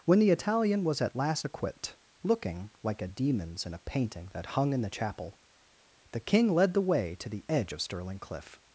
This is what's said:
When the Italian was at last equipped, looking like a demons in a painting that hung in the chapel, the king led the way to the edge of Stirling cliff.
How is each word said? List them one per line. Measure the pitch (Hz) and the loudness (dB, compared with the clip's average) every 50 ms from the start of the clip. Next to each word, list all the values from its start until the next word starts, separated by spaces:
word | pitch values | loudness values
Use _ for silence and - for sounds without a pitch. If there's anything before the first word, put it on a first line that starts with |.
| _ | _
When | - 175 208 | 6 6 8
the | 220 202 | 8 6
Italian | 175 165 - 208 214 226 226 208 202 202 185 | 4 4 2 0 2 2 2 2 2 2 2
was | 160 147 - | 0 0 0
at | 127 101 - | 0 -2 0
last | 123 139 156 156 - - | 0 0 0 0 -2 -4
equipped, | - - - - - - - - - - _ _ _ _ _ - | -6 -4 -4 -4 -4 -4 -8 -12 -12 -12 _ _ _ _ _ 0
looking | 185 226 226 - 95 85 87 95 107 _ _ - | 0 0 0 0 -6 -6 -6 -10 -12 _ _ -4
like | 110 107 - | -4 -4 -2
a | 98 | -6
demons | 92 92 - 131 143 135 104 85 82 85 90 - | -8 -4 -2 0 0 0 0 -2 -4 -8 -8 -8
in | 87 85 | -8 -8
a | 87 | -8
painting | _ - - 143 127 110 - 87 90 92 - | _ -4 -2 -2 -2 -2 -4 -10 -14 -10 -10
that | 87 - | -10 -10
hung | - - 135 139 143 139 | -2 0 0 0 2 0
in | 127 110 | 0 -2
the | 95 | -4
chapel, | - - 113 107 95 - 90 85 - _ _ _ _ _ _ _ _ _ _ _ _ _ _ - | -2 -4 -4 -4 -4 -6 -10 -10 -10 _ _ _ _ _ _ _ _ _ _ _ _ _ _ -8
the | - 117 | -8 -8
king | - - - 220 240 220 175 | 0 2 4 4 6 6 6
led | 165 185 190 180 | 4 4 4 4
the | 202 | 0
way | 190 185 175 135 98 82 87 | 2 4 2 2 2 0 -4
to | - - 110 | -6 -8 -8
the | 107 101 - - | -8 -8 -4 0
edge | 156 143 101 - | 0 0 0 -2
of | 80 85 | -6 -8
Stirling | - - 101 90 90 92 95 95 | -6 -6 -6 -6 -6 -6 -8 -10
cliff. | - - 95 76 - - - - _ _ | -8 -10 -10 -10 -10 -14 -20 -20 _ _